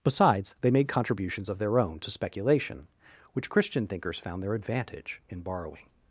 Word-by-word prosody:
Besides, 110 -8 +5
they 125 - +4
made 135 +2 +4
contributions 105 -7 -2
of 100 -2 -5
their 105 +3 +2
own 80 -10 -1
to - - -7
speculation, 140 +7 +2 0.5
which - - -5
Christian 205 - +2
thinkers 95 -3 -6
found 90 +1 -8
their 100 +3 -3
advantage 115 +2 -6
in 90 - -11
borrowing. 85 -4 -10
105 Hz, 165 wpm, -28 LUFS, 95-125 Hz, 0.5 s, Besides